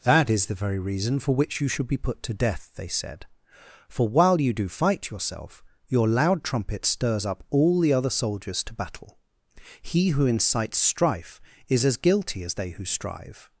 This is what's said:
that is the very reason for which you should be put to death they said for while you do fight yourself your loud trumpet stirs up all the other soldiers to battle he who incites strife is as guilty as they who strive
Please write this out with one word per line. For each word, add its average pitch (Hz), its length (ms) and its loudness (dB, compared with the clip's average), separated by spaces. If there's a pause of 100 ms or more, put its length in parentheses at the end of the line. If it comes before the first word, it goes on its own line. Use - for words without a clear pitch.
that 139 260 6
is 107 180 2
the 104 80 -4
very 98 240 -2
reason 98 400 0
for 131 160 2
which 147 260 0
you 143 60 0
should 123 200 -2
be 135 100 0
put - 260 -4
to 113 100 -6
death 104 420 -2
they 95 120 -10
said - 380 -8 (640)
for 120 200 0
while 170 320 4
you 131 140 2
do 101 140 0
fight 180 420 -2
yourself - 540 -10 (240)
your 117 200 2
loud 147 360 2
trumpet 107 420 -4
stirs 110 400 -2
up 98 240 -4
all 165 300 4
the 156 140 4
other 131 160 2
soldiers 101 540 -4
to - 100 -10
battle - 440 -10 (640)
he 180 280 0
who 143 160 2
incites 113 520 0
strife - 640 0 (280)
is 127 180 2
as 131 120 2
guilty 180 460 0
as 87 120 -6
they 92 160 -6
who 92 140 -10
strive - 640 -8 (100)